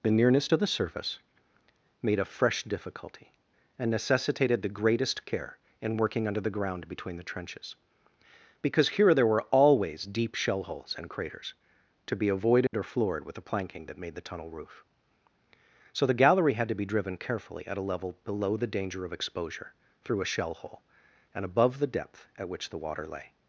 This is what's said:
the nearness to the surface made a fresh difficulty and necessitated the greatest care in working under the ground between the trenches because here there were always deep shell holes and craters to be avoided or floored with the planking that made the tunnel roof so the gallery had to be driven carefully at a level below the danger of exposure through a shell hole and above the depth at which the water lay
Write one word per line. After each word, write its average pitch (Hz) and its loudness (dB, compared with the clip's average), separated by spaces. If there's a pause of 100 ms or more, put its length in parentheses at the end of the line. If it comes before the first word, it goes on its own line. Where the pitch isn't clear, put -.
the 110 4
nearness 123 6
to 160 4
the 196 0
surface - -4 (800)
made 104 2
a 95 0
fresh - 0
difficulty - -10 (460)
and 113 0
necessitated 123 2
the 101 -2
greatest 113 0
care - -6 (240)
in 110 -2
working 110 0
under 104 0
the 104 -2
ground 95 -4
between 90 -8
the 90 -10
trenches - -12 (840)
because 143 4
here 196 6
there 135 6
were 110 4 (100)
always 120 6
deep 110 -2
shell 98 -2
holes 78 -8
and - -12
craters - -8 (520)
to 110 -2
be 101 2
avoided 117 2
or 98 -4
floored 87 -2
with 76 -12
the - -12
planking 90 -6
that 78 -12
made 85 -10
the - -12
tunnel 82 -10
roof 80 -14 (1080)
so - 0
the 127 2
gallery 147 6
had 110 -2
to 110 -2
be 98 -2
driven 95 -2
carefully 85 -8
at 98 -6
a 98 -4
level 92 -4
below 101 -2
the 110 -2
danger 95 -6
of 87 -8
exposure - -8 (320)
through 104 0
a - -4
shell 82 -4
hole - -14 (540)
and 98 -4
above 117 2
the 139 2
depth - -8 (120)
at 98 -8
which 87 -8
the 85 -10
water 78 -6
lay 76 -12 (180)